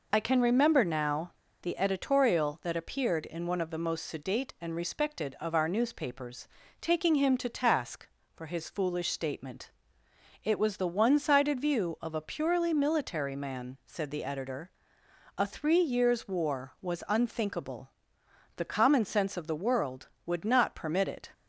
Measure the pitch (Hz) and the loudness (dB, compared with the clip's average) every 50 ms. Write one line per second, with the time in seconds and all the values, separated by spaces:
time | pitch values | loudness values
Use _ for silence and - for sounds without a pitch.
0 | _ _ - 220 214 - 262 254 240 240 247 254 285 311 311 277 208 175 160 156 | _ _ 0 0 2 2 2 4 4 4 4 6 4 6 6 4 4 4 0 0
1 | 151 147 147 147 170 175 _ _ _ _ _ _ - 180 - - 190 196 190 180 | 0 0 0 -2 -4 -8 _ _ _ _ _ _ -6 -6 -2 0 0 0 0 -2
2 | - - 277 277 269 240 180 160 151 147 147 - - 175 160 165 165 - - 277 | 0 2 4 4 6 6 4 4 2 0 -2 -4 -6 -4 -4 -4 -4 -6 -4 -2
3 | 269 214 170 156 156 - - 165 175 170 180 180 165 160 170 160 170 165 165 160 | 0 0 0 0 -2 -6 -8 -6 -2 -2 -2 -2 -2 -4 -4 -4 -2 -2 -2 -4
4 | - - - 151 - 190 196 240 269 - - _ 175 170 165 165 170 - - - | -6 -8 -10 -6 -4 -2 -2 -2 -2 -6 -10 _ -8 -6 -4 -4 -4 -6 -2 -2
5 | 196 196 _ - 156 139 135 - 156 165 160 160 156 160 185 220 240 233 - - | -2 -2 _ -6 -6 -6 -6 -6 -6 0 2 2 2 2 0 -2 -2 -2 -4 -8
6 | 165 123 - - 127 120 123 - - _ - - - - _ _ - - 349 330 | -8 -8 -6 -8 -12 -12 -12 -14 -18 _ -20 -20 -20 -20 _ _ 0 0 0 2
7 | - 339 311 277 277 277 262 247 - 240 - - 254 240 170 131 120 - - - | 4 2 4 4 4 4 2 2 0 -4 -4 0 2 4 4 2 0 -6 -14 -18
8 | - _ _ _ _ _ _ - 165 143 175 170 156 - _ - 190 185 175 180 | -18 _ _ _ _ _ _ -12 -8 -4 -4 -4 -4 -4 _ -2 -2 0 0 -2
9 | 170 - - - 165 151 143 - - 135 117 - - - _ _ _ _ _ _ | -2 -4 -4 -2 -2 -4 -4 -4 -8 -10 -10 -12 -16 -20 _ _ _ _ _ _
10 | _ _ _ _ _ - - - _ 208 214 160 208 214 185 - 190 175 170 190 | _ _ _ _ _ -20 -20 -8 _ -2 0 2 0 -2 0 -2 -2 -2 2 2
11 | 220 247 285 294 - - 285 285 285 285 294 254 262 302 294 240 185 170 - _ | 4 4 4 4 4 4 4 4 4 2 -2 0 0 0 0 0 0 -2 -4 _
12 | - 165 156 156 - - - - 311 330 349 349 339 339 320 294 277 294 320 311 | -6 -4 -4 -4 -6 -6 -6 -2 0 0 2 2 2 2 2 2 2 2 0 0
13 | - - - 156 143 139 135 139 143 139 135 127 123 123 131 - _ _ - - | -2 -2 -4 -4 -4 -2 -4 -4 -6 -6 -6 -6 -6 -8 -10 -14 _ _ -6 -6
14 | 156 143 147 147 - 135 143 139 131 131 131 139 165 - _ _ _ _ _ _ | -6 -4 -4 -4 -4 -4 -4 -4 -6 -6 -8 -8 -10 -14 _ _ _ _ _ _
15 | _ _ _ _ - - _ - 196 - - - - 302 330 359 359 285 240 240 | _ _ _ _ -20 -16 _ -4 -4 -4 -4 -4 0 4 4 4 4 2 2 4
16 | 247 240 240 226 - - 190 180 160 151 139 127 127 135 - _ - 180 175 170 | 4 4 2 2 -2 -4 -2 0 0 0 0 -2 -4 -10 -14 _ -4 -4 -4 -4
17 | - - 208 226 247 226 - - 214 202 - 180 139 139 127 113 135 - _ _ | -2 -2 2 2 2 0 0 -2 -2 -2 -2 -4 -6 -6 -10 -10 -10 -16 _ _
18 | _ _ _ _ _ _ _ _ _ _ _ - 185 - - 214 220 269 294 254 | _ _ _ _ _ _ _ _ _ _ _ -8 -8 -6 2 4 4 6 6 4
19 | 208 - - 214 196 196 - 180 156 156 160 156 185 226 254 220 151 131 131 131 | 2 2 0 0 0 0 -4 -6 -4 -4 -4 -2 0 0 2 2 0 -2 -4 -10
20 | - _ _ _ _ - 175 170 165 214 247 254 - - _ - - 156 156 185 | -14 _ _ _ _ -4 -4 -2 0 2 4 4 2 2 _ -6 -4 -2 0 0
21 | 196 147 - - - - - _ _ | 0 0 -4 -10 -14 -20 -20 _ _